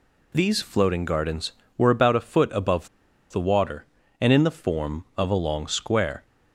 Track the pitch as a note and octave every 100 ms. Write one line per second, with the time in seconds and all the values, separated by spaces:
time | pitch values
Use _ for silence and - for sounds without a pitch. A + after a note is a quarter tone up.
0 | _ _ _ D3 F#3+ G#3+ - G#2+ G2 F2
1 | F2 D#2+ D#2+ D#2+ - _ _ - B2 A#2+
2 | B2 A#2+ - - - G#2+ G2 F2 - _
3 | _ _ _ G2 F2+ G2+ F#2 D2+ _ _
4 | _ _ A#2+ C3+ D#3+ - - D#2+ D2+ D2+
5 | - - F#2+ G2 D#2+ D2+ D2+ - - A2
6 | E2+ C2+ _ _ _